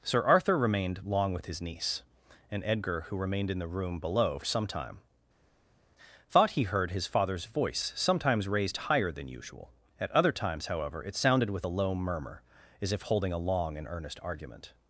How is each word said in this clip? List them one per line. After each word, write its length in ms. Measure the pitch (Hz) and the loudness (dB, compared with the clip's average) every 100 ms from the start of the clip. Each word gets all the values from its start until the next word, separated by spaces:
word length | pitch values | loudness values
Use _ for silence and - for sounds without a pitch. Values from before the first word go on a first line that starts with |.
Sir 200 | - 123 | 2 2
Arthur 340 | 127 180 185 175 | 6 6 6 4
remained 460 | 120 101 92 92 | 4 2 0 -2
long 280 | 98 98 98 | 0 2 2
with 140 | 90 | 0
his 160 | - 80 | -4 -6
niece; 400 | 85 82 - - - _ _ - _ | -6 -6 -6 -6 -10 _ _ -20 _
and 140 | 101 | -4
Edgar, 380 | 104 110 98 85 | 0 0 0 -2
who 200 | - 95 | -2 -2
remained 300 | 95 98 98 | 0 0 0
in 80 | 92 | -2
the 80 | 85 | -2
room 320 | 90 92 87 | -2 -2 -2
below 400 | 80 101 98 71 | 0 2 2 0
some 220 | - 117 104 | -2 -2 -2
time, 320 | 82 62 71 _ _ _ _ _ _ _ _ _ _ - - _ | -4 -8 -12 _ _ _ _ _ _ _ _ _ _ -20 -20 _
thought 280 | 180 214 - | 6 6 2
he 60 | |
heard 260 | 104 101 90 | 0 0 0
his 160 | 95 | -2
father's 400 | - 113 95 92 | 0 0 0 -2
voice 480 | - 151 101 - - | -4 -2 -2 -2 -8
sometimes 540 | - - 185 143 113 98 | -2 0 2 2 0 0
raised 400 | 104 98 - - | 0 -2 -4 0
higher 220 | 147 92 | 2 2
than 180 | 71 67 | -4 -10
usual. 420 | 62 - - 50 _ _ _ | -10 -14 -16 -20 _ _ _
At 100 | 107 | 2
other 200 | 147 170 | 4 4
times, 320 | - 101 78 | 2 -4 -4
however, 380 | - 87 73 78 | -4 -4 -4 -6
it 120 | 82 | -8
sounded 360 | - 135 131 110 | 0 4 4 2
with 160 | 101 | 0
a 100 | 90 | -2
low 180 | 90 95 | 0 0
murmur, 480 | 92 90 85 69 - _ - - - | 0 -2 -2 -6 -12 _ -20 -20 -8
as 120 | 95 | -4
if 80 | 101 | -4
holding 300 | - 107 92 | 0 0 0
a 40 | 85 | -2
long 380 | 87 92 82 | 0 0 0
and 100 | 76 | -4
earnest 320 | 78 87 73 - | -8 -8 -8 -8
argument. 480 | 90 80 71 57 - _ | -8 -8 -10 -14 -18 _